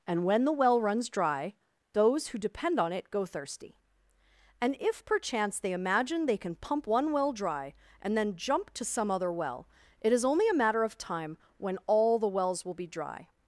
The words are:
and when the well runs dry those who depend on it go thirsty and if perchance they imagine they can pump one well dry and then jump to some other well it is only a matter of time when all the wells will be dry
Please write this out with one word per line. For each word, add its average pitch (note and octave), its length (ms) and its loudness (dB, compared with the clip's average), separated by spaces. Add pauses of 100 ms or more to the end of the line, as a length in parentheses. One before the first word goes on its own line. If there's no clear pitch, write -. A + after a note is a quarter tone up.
and F3 180 0
when G#3+ 200 4
the D4 60 2
well B3+ 300 4
runs A3 280 0
dry D#3 460 -2 (380)
those A#3 340 4
who - 100 -8
depend A#3+ 420 -2
on E3+ 140 2
it - 180 -8
go G3+ 140 -2
thirsty - 500 -12 (880)
and C4 180 0
if - 260 -2
perchance G#3+ 540 -2
they F#3 140 -2
imagine A#3+ 520 0
they A#3 120 2
can E3+ 180 -6
pump - 320 -4
one C4+ 280 2
well C#4+ 200 0
dry D3+ 420 -6 (260)
and G#3+ 160 0
then G#3 180 0
jump C#4+ 380 -2
to - 120 -8
some G#3 260 -2
other F#3 200 0
well D#3 380 -6 (320)
it A3 120 4
is A#3+ 120 2
only E4 240 4
a G4+ 60 2
matter A3+ 280 2
of A3 160 -4
time D#3+ 380 -8 (200)
when F#3+ 300 -6
all A3 320 4
the G#3 80 0
wells F#3 380 -2
will F3+ 100 -8
be F3+ 120 -8
dry D3 420 -10 (180)